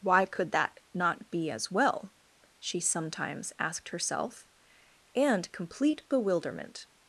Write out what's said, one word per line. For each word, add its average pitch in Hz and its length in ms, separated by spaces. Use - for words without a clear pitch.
"Why 190 240
could 190 260
that - 280
not 175 380
be 165 200
as 113 200
well?" 202 400
she - 200
sometimes 160 800
asked 160 300
herself - 580
and 247 360
complete 285 580
bewilderment. 180 760